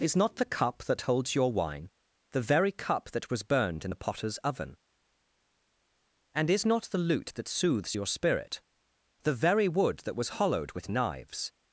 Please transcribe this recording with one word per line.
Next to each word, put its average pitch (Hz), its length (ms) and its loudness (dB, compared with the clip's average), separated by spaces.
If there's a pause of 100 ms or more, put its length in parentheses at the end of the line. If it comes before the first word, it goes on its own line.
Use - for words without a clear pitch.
Is 165 140 0
not 202 220 4
the - 80 2
cup - 400 0
that 120 180 0
holds 127 340 0
your 127 160 4
wine 80 380 -2 (420)
the 135 80 0
very 147 320 2
cup - 400 -4
that - 180 -6
was 123 140 -2
burned 98 400 0
in 95 80 -4
the 87 60 -4
potter's - 440 -4
oven? 80 380 -6 (1600)
And 156 160 2
is 202 160 2
not 226 240 2
the 185 80 0
lute 165 380 0
that - 120 -8
soothes 120 480 0
your 101 140 -2
spirit, - 520 -2 (600)
the 147 120 0
very 185 340 2
wood 156 320 2
that - 160 -6
was - 240 -4
hollowed 117 320 0
with - 180 -8
knives? 95 600 -4 (200)